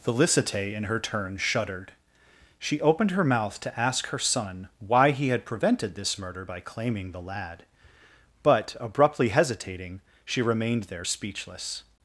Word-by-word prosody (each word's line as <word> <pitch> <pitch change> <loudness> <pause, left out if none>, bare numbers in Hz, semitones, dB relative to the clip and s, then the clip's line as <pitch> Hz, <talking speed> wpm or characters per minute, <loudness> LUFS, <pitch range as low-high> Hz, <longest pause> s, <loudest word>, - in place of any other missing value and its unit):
Félicité 120 - +2
in 105 0 -5
her 110 +2 -1
turn 100 -3 -4
shuddered. 100 -3 -1 0.7
She 150 +1 -2
opened 160 +8 +4
her 195 +2 +2
mouth 120 -7 +1
to - - -7
ask - - +1
her - - -5
son 95 0 0
why 125 +7 +6
he 140 -1 -1
had 120 - 0
prevented 245 +4 0
this 100 +1 -2
murder 95 -1 -10
by 90 -2 -10
claiming 105 -2 -6
the 90 - -12
lad; 90 -2 -10 0.8
but - - +4
abruptly 135 +3 +3
hesitating 95 - -1 0.2
she 130 - -1
remained 115 -1 0
there - - -10
speechless. - - -5
110 Hz, 150 wpm, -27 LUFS, 95-130 Hz, 0.8 s, why